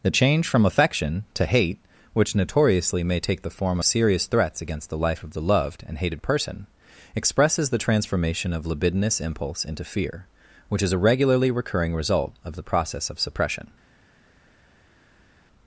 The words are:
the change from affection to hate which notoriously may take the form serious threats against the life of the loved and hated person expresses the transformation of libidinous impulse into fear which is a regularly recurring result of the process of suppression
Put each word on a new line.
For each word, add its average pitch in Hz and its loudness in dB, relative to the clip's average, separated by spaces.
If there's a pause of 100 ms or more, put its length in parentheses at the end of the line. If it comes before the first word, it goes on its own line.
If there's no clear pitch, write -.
the 95 2
change 151 2
from 113 4
affection 92 0 (100)
to 90 2
hate 98 0 (340)
which 107 2
notoriously 95 2
may 87 0
take - -4
the 87 -6
form 90 -2
serious 110 2
threats 101 0
against 78 -8
the 80 -6
life 82 0
of 78 -14
the 78 -6
loved 80 0
and 80 -8
hated 80 -2
person 131 -4 (480)
expresses 143 0
the 120 0
transformation 90 0
of 80 -6
libidinous 87 0
impulse 80 -6
into 78 -8
fear - -4 (420)
which 101 0
is 92 2
a 92 2
regularly 127 4
recurring 87 -2
result 80 -2
of 82 -10
the 90 -12
process - -2
of 78 -12
suppression - -4 (2000)